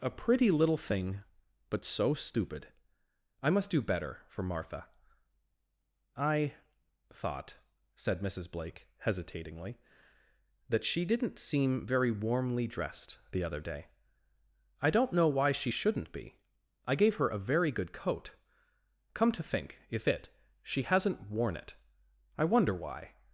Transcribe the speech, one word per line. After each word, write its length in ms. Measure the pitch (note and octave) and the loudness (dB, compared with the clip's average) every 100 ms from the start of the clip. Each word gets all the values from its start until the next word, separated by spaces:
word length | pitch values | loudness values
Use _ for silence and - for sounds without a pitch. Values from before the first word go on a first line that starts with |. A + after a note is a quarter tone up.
A 60 | C3 | -4
pretty 400 | - - B3 A#3+ | -2 2 6 6
little 280 | D3+ D#3+ D#3 | 6 4 2
thing, 460 | - G2 F#2 G2 - _ _ _ _ | 0 -2 0 -6 -10 _ _ _ _
but 160 | G#2 | -4
so 300 | - - A2 | -2 2 2
stupid. 540 | D3+ - A#2 F2+ D2 - _ _ _ _ _ _ _ | 2 0 -2 -2 -6 -12 _ _ _ _ _ _ _
I 80 | C#3 | 0
must 180 | G3 F#3+ | 0 2
do 140 | D#3 | 0
better 400 | G#2+ F2 D2+ - - | 0 -2 -2 -10 -12
for 120 | - | -6
Martha.'' 480 | F#2 E2 D#2+ D2+ - _ _ _ _ _ _ _ _ _ _ _ _ | -4 -4 -6 -10 -12 _ _ _ _ _ _ _ _ _ _ _ _
"I 400 | - D3 D3+ D3 - _ _ _ _ _ | -4 0 2 0 -4 _ _ _ _ _
thought/ 460 | - F2 C2+ - - _ _ _ | -6 -4 -4 -10 -18 _ _ _
said 240 | - - F2+ | -6 -4 -2
Missus 280 | F#2+ F#2+ E2+ | -2 -4 -6
Blake 400 | E2+ E2 - - _ | -8 -8 -12 -20 _
hesitatingly, 760 | - F#2 E2+ E2+ D#2+ E2 F#2 B2 _ _ _ _ _ _ _ _ - | -2 -2 -4 -10 -10 -10 -10 -12 _ _ _ _ _ _ _ _ -2
"that 160 | A2+ | 0
she 220 | - E3 | 0 -2
didn't 320 | F3 A#3+ B3 - | 0 0 0 -2
seem 480 | - C#3+ C3+ C3 | 0 2 2 2
very 240 | G#2+ B2+ B2 | 0 2 2
warmly 560 | G#2+ G#2+ B2 B2+ B2 | 2 0 0 0 -2
dressed 540 | A#2 - D2 - - - _ | -2 -4 -6 -8 -14 -16 _
the 120 | F#2 | -4
other 180 | E2+ D#2 | -2 -4
day." 280 | D#2+ D2 - _ _ _ _ _ _ _ _ _ | -6 -8 -10 _ _ _ _ _ _ _ _ _
"I 80 | D3 | 2
don't 240 | G#3 B3 | 2 2
know 140 | E3+ D#3+ | 4 4
why 240 | C3+ C#3+ | 4 2
she 180 | C3+ B2+ | 2 -2
shouldn't 460 | - G#3 G#3 D#2+ | 0 0 0 -6
be. 260 | C#2 A1+ _ _ _ _ _ - | -10 -14 _ _ _ _ _ -4
I 100 | C#3+ | 4
gave 220 | A3 G3+ | 4 4
her 100 | C3 | 0
a 220 | G2+ G2 | 0 0
very 220 | D#3 E3 | 2 2
good 200 | A#2 F2+ | -2 -6
coat. 400 | - F#3 C3 - - _ _ _ _ _ _ _ | -4 -4 -4 -8 -20 _ _ _ _ _ _ _
Come 220 | - A#3 | 2 2
to 100 | A3+ | 2
think 380 | - G2 C#2 - _ | -4 -4 -4 -18 _
if 180 | A2+ - | -2 0
it, 220 | - - _ _ _ | 0 -6 _ _ _
she 220 | - - | -6 -4
hasn't 460 | - F#3+ G3 - G2+ | 2 2 2 -2 -6
worn 280 | G#2 A#2 E2+ | -2 0 -2
it. 180 | - - _ _ _ _ _ - | -10 -20 _ _ _ _ _ -4
I 80 | E3 | 2
wonder 280 | A#3+ C#3+ | 4 4
why 420 | F2+ D#2 C2+ - _ _ | 0 -4 -8 -12 _ _